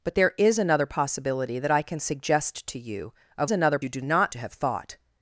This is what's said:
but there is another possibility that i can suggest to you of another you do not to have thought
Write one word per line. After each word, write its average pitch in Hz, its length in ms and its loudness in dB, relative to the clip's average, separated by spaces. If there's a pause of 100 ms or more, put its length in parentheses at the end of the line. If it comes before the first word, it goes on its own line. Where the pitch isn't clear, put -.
but - 120 -4
there 190 240 4
is 214 180 6
another 160 300 2
possibility 131 720 -2
that 143 100 -2
i 151 140 2
can 160 160 -8
suggest - 640 -2
to - 140 -10
you 104 340 -8 (240)
of 143 140 0
another 156 320 2
you 135 80 -4
do 123 120 -8
not 160 340 0
to - 80 -12
have - 140 -10
thought - 440 -4 (240)